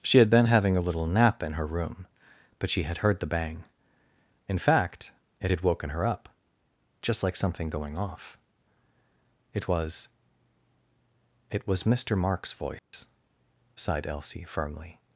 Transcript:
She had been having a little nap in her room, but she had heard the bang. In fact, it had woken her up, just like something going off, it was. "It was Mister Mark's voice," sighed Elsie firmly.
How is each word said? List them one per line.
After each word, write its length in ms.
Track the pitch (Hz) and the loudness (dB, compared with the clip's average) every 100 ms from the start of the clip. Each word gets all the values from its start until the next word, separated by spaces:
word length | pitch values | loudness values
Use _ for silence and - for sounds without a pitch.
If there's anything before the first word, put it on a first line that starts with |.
She 160 | - 131 | 6 6
had 120 | 110 | 8
been 180 | 117 117 | 6 6
having 300 | 117 98 92 | 4 4 2
a 100 | 87 | 0
little 200 | 82 80 | -2 0
nap 360 | 98 117 - | 4 4 2
in 100 | 78 | -6
her 140 | 78 78 | -4 -4
room, 400 | 85 82 - 92 _ _ - _ _ | -4 -6 -8 -18 _ _ -20 _ _
but 120 | 95 | -4
she 120 | - | -2
had 140 | 73 85 | -4 0
heard 220 | 107 95 | 0 0
the 60 | 78 | -2
bang. 380 | 85 80 82 - _ _ _ _ _ _ _ - | -4 -4 -8 -16 _ _ _ _ _ _ _ -6
In 100 | 92 | 0
fact, 540 | - 151 87 - - _ _ _ | 4 4 2 -6 -14 _ _ _
it 120 | 98 | -2
had 120 | 87 | 2
woken 280 | 90 85 73 | 2 0 -4
her 160 | 78 107 | -2 -2
up, 220 | 110 - _ _ _ _ _ _ _ | -2 -10 _ _ _ _ _ _ _
just 200 | - 110 | -4 0
like 140 | 95 - | -2 0
something 320 | 95 80 80 | -2 -2 -6
going 300 | 78 73 80 | -6 -6 -6
off, 400 | 101 80 - - _ _ _ _ _ _ _ _ _ _ _ | -6 -8 -18 -20 _ _ _ _ _ _ _ _ _ _ _
it 160 | 107 - | -8 -2
was. 420 | 87 80 - - _ _ _ _ _ _ _ _ _ _ _ _ _ _ | -2 -2 -6 -10 _ _ _ _ _ _ _ _ _ _ _ _ _ _
"It 160 | 104 - | -6 -2
was 200 | 92 131 | 0 2
Mister 280 | 120 - | 0 0
Mark's 380 | 98 92 92 - | 0 0 -2 -6
voice," 540 | - 71 - _ - - _ _ _ _ _ _ | -8 -8 -8 _ -16 -16 _ _ _ _ _ _
sighed 300 | - - 76 | -8 -4 -4
Elsie 400 | 76 73 - 82 | -4 -8 -8 -12
firmly. 560 | 85 - 73 76 82 - _ | -8 -6 -6 -8 -14 -20 _